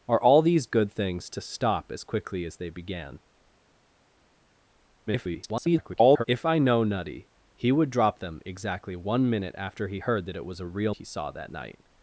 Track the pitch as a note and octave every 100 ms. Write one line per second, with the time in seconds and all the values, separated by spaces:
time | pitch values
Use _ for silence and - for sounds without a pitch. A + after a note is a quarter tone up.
0 | - A#2 B2 D3 D#3+ E3+ B2+ A2+ G#2 -
1 | F#2+ F2+ - - - - A#2+ F2+ - -
2 | - A2 - F#2+ E2 - F2 E2+ F2 F2
3 | C#2+ - _ _ _ _ _ _ _ _
4 | _ _ _ _ _ _ _ _ _ _
5 | - G2+ F#2 E2 - G#2+ E3+ E3 - -
6 | B2 D3 A#2 B2 D#3+ D#3+ C3 A#2 A2 G2
7 | E2 B1 - _ _ _ A#2+ C#3+ D3+ A#2+
8 | G#2+ - F2+ D#2+ - F#2 G#2+ F2+ - F2+
9 | F#2+ A#2+ B2+ A2 F#2 - G2 - G2 G2
10 | - A2 F2+ F2 E2+ F2+ F2+ F#2+ G#2+ G#2
11 | - - D2 D2 C#2+ D2+ B1 G1+ _ _